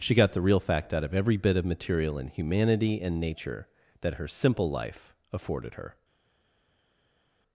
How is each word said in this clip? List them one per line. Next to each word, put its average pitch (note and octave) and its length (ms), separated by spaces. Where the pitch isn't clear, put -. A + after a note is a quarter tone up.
She - 140
got G#2 180
the F#2 80
real F#2+ 180
fact D#2+ 360
out D#2 80
of D2+ 100
every G2+ 240
bit F#2+ 180
of F2+ 80
material D#2+ 540
in C2 100
humanity G#2+ 720
and F2 200
nature D#2+ 480
that E2 140
her C#2+ 160
simple A2 400
life A#1 440
afforded C2 400
her. - 260